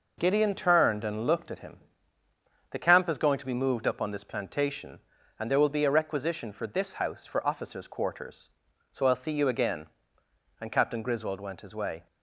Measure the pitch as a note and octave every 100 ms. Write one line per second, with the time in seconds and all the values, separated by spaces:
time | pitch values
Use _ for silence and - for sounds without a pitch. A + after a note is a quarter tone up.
0 | _ - F3+ G#3+ G#3+ G3 F3+ F3 C3+ G#2+
1 | G#2+ G#2+ B2 D#3+ - F#2+ D#2+ - _ _
2 | _ _ _ _ _ _ _ C3+ - F3+
3 | F3 C#3 D3+ C3+ C3+ B2 C3+ A#2+ A#2 -
4 | G#2 G2+ - A2 G2+ - C#3+ - C#2 C2+
5 | _ _ _ _ A2+ C#3 D3 D3 D3 D3
6 | D#3 C#3+ D3 E3 A2 - A2 C#3+ G3 -
7 | F2 - - - C#3+ D3+ G#2+ F#2+ - -
8 | G2 - C2 - - _ _ _ _ -
9 | C3 B2 - D3 C#3 B2 A#2 E2 D#2 _
10 | _ _ _ _ _ _ A2+ C#3 A#2+ A#2
11 | A2 A#2 G#2 F#2+ G2 F#2 G2 G#2+ G2+ E2+
12 | _ _